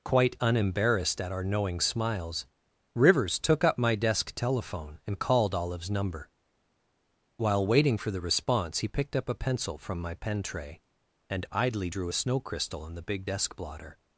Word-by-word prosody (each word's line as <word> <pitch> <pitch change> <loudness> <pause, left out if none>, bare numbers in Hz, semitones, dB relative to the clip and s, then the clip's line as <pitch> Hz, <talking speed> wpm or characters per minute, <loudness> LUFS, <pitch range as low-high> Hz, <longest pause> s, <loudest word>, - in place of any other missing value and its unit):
Quite 125 -1 +4
unembarrassed 105 -5 +2
at 90 0 -5
our 95 0 -4
knowing 95 -2 -1
smiles, 105 - -1 0.5
Rivers - - +6
took 155 +1 +2
up 165 - +5
my 115 -2 +3
desk 110 -3 +1
telephone 90 -11 -3
and 100 -2 -5
called 110 -7 +3
Olive's 85 +2 -4
number. 100 -6 -4 1.1
While 100 -4 +1
waiting 135 +1 +5
for 110 - -4
the 95 -2 -5
response 85 -1 +1
he 110 - -2
picked 140 +7 -4
up 130 -1 -2
a 125 - -1
pencil 130 -2 -3
from 90 -4 -7
my 85 0 -6
pen 105 +2 -4
tray, 80 -6 -8 0.5
and 95 -2 -4
idly 105 -4 0
drew 90 0 -4
a 85 - -4
snow 130 +6 +1
crystal 80 - -5
on 80 +2 -11
the 85 - -10
big 95 +1 -5
desk 95 0 -1
blotter. - - -12
100 Hz, 175 wpm, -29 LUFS, 90-115 Hz, 1.1 s, Rivers